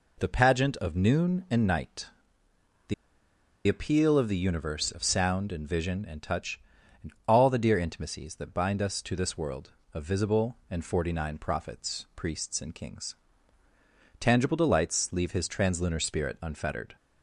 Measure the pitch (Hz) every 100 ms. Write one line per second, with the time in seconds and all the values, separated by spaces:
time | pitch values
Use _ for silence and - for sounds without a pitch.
0 | _ - - - 127 127 139 - 87 82
1 | 98 147 175 180 - 117 107 80 - -
2 | - _ _ _ _ _ _ _ _ -
3 | _ _ _ _ _ _ 202 190 - 151
4 | 156 147 113 95 92 85 76 76 - -
5 | - 101 92 92 101 85 76 85 85 92
6 | 95 78 - 87 - - _ _ _ _
7 | - _ - 113 135 127 113 101 82 -
8 | 78 - 76 - 71 - 92 101 101 -
9 | - 90 92 - 76 67 - _ _ 82
10 | 78 98 104 107 117 - _ 87 - 92
11 | 85 82 78 78 - 80 - 60 - -
12 | - - 85 78 - - 73 - 69 50
13 | - - _ _ _ _ _ _ _ _
14 | _ - - 123 135 160 160 82 82 -
15 | - 90 87 92 - - 95 87 90 80
16 | - 80 69 - 80 73 78 58 - -
17 | _ _